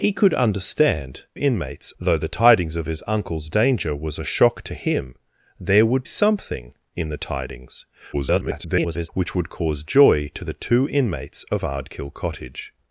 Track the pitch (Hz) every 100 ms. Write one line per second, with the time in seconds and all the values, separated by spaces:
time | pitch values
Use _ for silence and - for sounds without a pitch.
0 | 202 196 196 143 117 95 - - 151 78
1 | 67 69 _ - 143 110 67 73 - -
2 | 87 82 80 - 117 107 82 82 78 78
3 | - 107 - 80 78 104 127 123 82 73
4 | 78 78 78 - 120 - - - 156 147
5 | - - _ _ _ _ 90 101 113 131
6 | - - 208 208 - 65 60 _ _ -
7 | 80 73 - 69 65 62 - - - _
8 | - 71 69 90 65 - 82 90 85 80
9 | 82 - 90 92 82 - 82 73 76 135
10 | 139 78 73 - 80 - - 120 135 143
11 | 120 73 67 - - 104 76 69 69 -
12 | 71 - 87 - 65 - - _ _